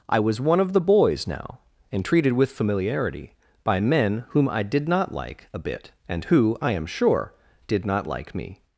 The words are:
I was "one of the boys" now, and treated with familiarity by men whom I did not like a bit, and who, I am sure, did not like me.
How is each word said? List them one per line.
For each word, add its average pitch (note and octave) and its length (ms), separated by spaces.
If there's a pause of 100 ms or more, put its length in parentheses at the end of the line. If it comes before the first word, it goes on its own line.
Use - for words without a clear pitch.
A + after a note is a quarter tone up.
I A2+ 100
was A2 220
"one D#3+ 180
of F#3+ 140
the F#3+ 80
boys" D#3 460
now, - 320 (320)
and G2 120
treated D3+ 300
with C3 180
familiarity G2+ 840 (280)
by G2 160
men A2+ 500
whom C#3+ 200
I G#2+ 140
did C#3+ 240
not F3+ 260
like B1 400
a - 60
bit, - 320 (160)
and F2 180
who, A#2 360
I - 100
am E2 160
sure, G#2+ 480 (320)
did G2+ 180
not G2 220
like C#2 260
me. - 280 (160)